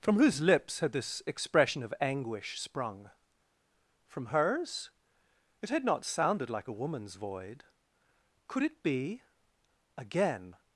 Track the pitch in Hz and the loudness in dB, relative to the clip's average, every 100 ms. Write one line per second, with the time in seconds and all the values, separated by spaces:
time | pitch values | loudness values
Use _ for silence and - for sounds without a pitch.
0 | - 208 285 139 165 160 - - 160 131 | 4 6 6 6 6 4 4 -4 -2 -2
1 | - - - - - 165 139 147 113 - | -4 -8 -8 -8 2 4 6 2 -6 -2
2 | 135 139 117 107 - - - 143 117 98 | -2 -2 -4 -6 -8 -10 -8 -6 -6 -8
3 | 104 _ _ _ _ _ _ _ _ _ | -16 _ _ _ _ _ _ _ _ _
4 | _ - 117 151 160 294 339 - - _ | _ -8 0 4 4 2 -4 -8 -12 _
5 | _ _ _ _ _ _ - 311 254 160 | _ _ _ _ _ _ -4 0 2 0
6 | - - 160 202 120 110 113 107 143 147 | 0 0 2 2 -2 -4 -6 -6 -4 -4
7 | 104 90 101 95 92 131 - _ _ _ | -8 -8 -8 -8 -10 -16 -20 _ _ _
8 | _ _ _ _ - 262 302 - 165 131 | _ _ _ _ -6 -2 -2 0 -2 0
9 | 139 240 _ _ _ _ _ _ _ - | -2 -8 _ _ _ _ _ _ _ -16
10 | 110 165 196 110 92 90 _ | -4 0 2 0 -10 -18 _